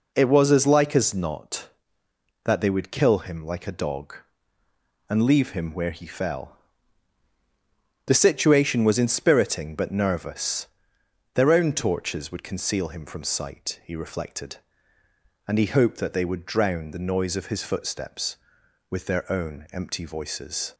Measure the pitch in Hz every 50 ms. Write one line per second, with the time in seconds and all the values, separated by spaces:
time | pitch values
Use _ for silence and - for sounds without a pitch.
0 | _ _ _ - 139 123 139 143 143 139 147 135 131 143 147 147 147 147 - 139
1 | 110 - 101 95 87 78 76 - - _ - - - - _ _ _ _ _ _
2 | _ _ _ _ _ _ _ _ _ - 107 - 104 101 95 95 87 - - -
3 | 151 127 107 90 - 92 85 82 78 80 87 87 - 101 90 - 90 76 71 69
4 | 71 _ - - _ _ _ _ _ _ _ _ _ _ _ _ _ _ _ _
5 | _ _ 107 110 113 127 147 143 127 - - 92 82 80 76 90 85 85 82 -
6 | 87 82 - - 95 85 73 67 67 - - _ _ _ _ _ _ _ _ _
7 | _ _ _ _ _ _ _ _ _ _ _ _ _ _ _ _ _ _ _ _
8 | _ - 131 - - - 151 147 - 156 147 143 143 - - 120 110 110 104 120
9 | 120 117 - - _ 170 151 127 101 - - - 76 78 78 71 95 - 95 101
10 | 101 95 90 80 - - - - - - - - - _ _ _ _ _ _ _
11 | _ _ _ _ _ _ _ - 131 143 165 175 170 156 147 - - 101 85 -
12 | - - - 80 71 - 90 87 - - 98 90 - - 107 98 90 80 76 85
13 | 76 - - 85 73 - - - 73 71 69 _ _ - - - _ - 82 80
14 | 78 - - 87 78 - _ - 73 69 - - _ _ _ _ _ _ _ _
15 | _ _ _ _ _ _ _ _ _ - 104 107 107 - - 139 123 113 - -
16 | - 80 - 92 90 87 92 85 85 - - 110 107 98 90 82 80 78 76 87
17 | 90 92 95 95 95 90 82 95 - - 110 98 - - 95 - - - - -
18 | 67 - _ - - - - _ _ _ _ _ _ _ _ _ _ _ 95 92
19 | - - 110 92 - - 98 92 85 78 76 71 76 _ - 90 90 - - -
20 | 87 78 80 78 76 - - - 69 76 76 - - - -